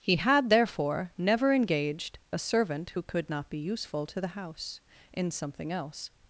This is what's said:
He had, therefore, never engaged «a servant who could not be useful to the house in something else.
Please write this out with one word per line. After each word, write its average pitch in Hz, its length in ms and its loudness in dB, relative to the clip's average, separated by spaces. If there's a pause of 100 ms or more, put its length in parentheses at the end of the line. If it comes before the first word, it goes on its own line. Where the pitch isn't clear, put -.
He 185 120 4
had, 254 340 4
therefore, 175 680 2
never 226 340 4
engaged 160 640 0 (140)
«a 175 60 -2
servant 175 560 0
who 175 80 -4
could 170 300 -4
not 147 180 -4
be 156 100 -8
useful 151 500 -4
to - 120 -6
the 180 160 -6
house 175 440 -10 (340)
in 180 160 -2
something 151 420 -6
else. 151 380 -8 (200)